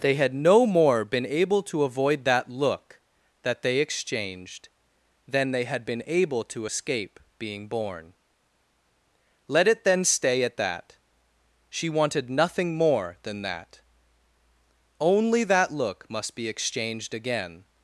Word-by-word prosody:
They 135 Hz, -, +3 dB
had 135 Hz, -2 st, +2 dB
no 180 Hz, -, +7 dB
more 160 Hz, -, +4 dB
been 125 Hz, +4 st, -2 dB
able 190 Hz, +7 st, +2 dB
to 160 Hz, -5 st, -1 dB
avoid 135 Hz, +1 st, 0 dB
that 125 Hz, -1 st, +3 dB
look 130 Hz, +3 st, -3 dB, 0.4 s
that 120 Hz, -1 st, -2 dB
they 125 Hz, +1 st, +1 dB
exchanged 95 Hz, -10 st, -4 dB, 0.6 s
than 135 Hz, -1 st, 0 dB
they 125 Hz, -1 st, 0 dB
had 125 Hz, -2 st, -5 dB
been 120 Hz, 0 st, -5 dB
able 170 Hz, -7 st, +1 dB
to 115 Hz, -2 st, -9 dB
escape 110 Hz, -, -4 dB, 0.2 s
being 105 Hz, -1 st, -9 dB
born. 95 Hz, -7 st, -7 dB, 1.3 s
Let 160 Hz, +9 st, +4 dB
it 225 Hz, 0 st, +3 dB
then 185 Hz, -2 st, +4 dB
stay 125 Hz, -6 st, +4 dB
at 120 Hz, -, -1 dB
that. -, -, -5 dB, 0.7 s
She 165 Hz, -, -4 dB
wanted 150 Hz, -4 st, 0 dB
nothing 170 Hz, +4 st, 0 dB
more 150 Hz, -, +1 dB
than 105 Hz, -2 st, -8 dB
that. 90 Hz, -4 st, -8 dB, 1.2 s
Only 220 Hz, +8 st, +3 dB
that 185 Hz, -5 st, +3 dB
look 150 Hz, -6 st, -5 dB
must 110 Hz, -1 st, -6 dB
be 115 Hz, -2 st, -6 dB
exchanged 110 Hz, 0 st, -4 dB
again. 110 Hz, -7 st, -5 dB
130 Hz, 140 wpm, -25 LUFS, 110-165 Hz, 1.3 s, no